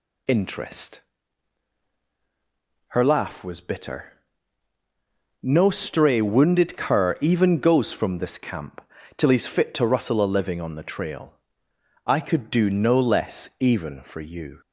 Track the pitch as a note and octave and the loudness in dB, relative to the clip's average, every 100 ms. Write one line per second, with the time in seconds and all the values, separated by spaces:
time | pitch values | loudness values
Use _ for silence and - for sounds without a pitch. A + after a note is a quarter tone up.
0 | _ _ - A#2+ F#2 - A#1 - - - | _ _ 0 0 0 -8 -6 -4 -6 -8
1 | _ _ _ _ _ _ _ _ _ _ | _ _ _ _ _ _ _ _ _ _
2 | _ _ _ _ _ _ _ _ _ A#2+ | _ _ _ _ _ _ _ _ _ 2
3 | B2+ D3 G2 - F#2 E2+ - G2 - C2+ | 4 2 -2 -8 -10 -10 -8 -8 -6 -10
4 | - _ _ _ _ _ _ _ _ _ | -12 _ _ _ _ _ _ _ _ _
5 | _ _ _ _ B2 D3+ G3 - - E3 | _ _ _ _ 0 4 4 2 -2 2
6 | D3+ A#2+ G#2+ A2 D#3 F3+ F3 - - A2 | 4 4 2 4 4 4 0 -4 0 2
7 | F2+ - D#3 F3 F3+ E3 E3 E3 A2+ - | 2 0 0 2 2 4 4 4 2 -2
8 | G2+ F2 F2 - - E2 D2 - _ - | -2 -2 -4 -6 -8 -10 -12 -16 _ -20
9 | - - C#3 B2+ - - - - A#2 B2 | -16 0 2 4 2 -2 -2 0 0 0
10 | - A2+ G2+ G2 F#2+ F2 E2 D#2 - - | 0 0 2 0 -2 -6 -6 -10 -10 -8
11 | E2 C#2+ - _ _ _ _ _ _ _ | -8 -8 -14 _ _ _ _ _ _ _
12 | - C#3+ C#3+ D#3 A2+ A#2+ G#2 G2 A2+ B2+ | -2 -2 0 -4 0 2 2 2 2 2
13 | B2 G2 - - - _ B2+ A2+ D#2+ C2+ | 4 0 0 -6 -6 _ 0 0 -4 -12
14 | C2+ D#2+ D#2 E2+ D2+ C2+ _ | -14 -14 -10 -10 -12 -14 _